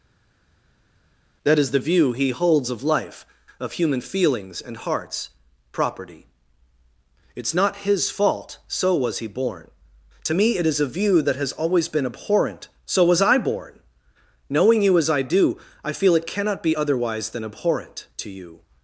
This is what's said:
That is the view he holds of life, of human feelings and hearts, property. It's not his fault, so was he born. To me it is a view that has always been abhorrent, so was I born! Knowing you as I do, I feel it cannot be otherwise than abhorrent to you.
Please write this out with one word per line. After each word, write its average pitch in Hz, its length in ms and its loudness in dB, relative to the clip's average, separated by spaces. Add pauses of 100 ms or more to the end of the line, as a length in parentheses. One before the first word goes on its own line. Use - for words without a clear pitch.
(1400)
That 151 140 4
is 143 120 0
the 131 100 2
view 160 320 2
he 131 180 0
holds 147 400 2
of 120 140 -6
life, 131 420 -2 (320)
of 127 140 -6
human 147 280 0
feelings 123 600 -2
and 120 160 -12
hearts, 120 540 -6 (420)
property. 95 540 -6 (1080)
It's 123 200 -8
not 190 220 0
his 196 340 0
fault, 139 580 -2
so 185 300 0
was 120 240 -2
he 110 80 -6
born. 104 420 -6 (540)
To 165 100 -2
me 208 240 2
it 170 100 0
is 143 140 0
a 147 60 4
view 180 360 2
that 135 140 0
has 139 160 -4
always 165 360 0
been 139 180 -2
abhorrent, 127 600 -2 (180)
so 185 180 2
was 170 160 4
I 214 180 4
born! 113 420 -6 (680)
Knowing 208 320 4
you 196 160 4
as 156 140 2
I 139 120 2
do, 143 360 2 (260)
I 151 80 -4
feel 180 220 4
it 160 120 0
cannot 202 360 -4
be 156 140 0
otherwise 120 560 -2
than 113 140 -8
abhorrent 120 640 -4 (120)
to 104 120 -10
you. 85 300 -14 (220)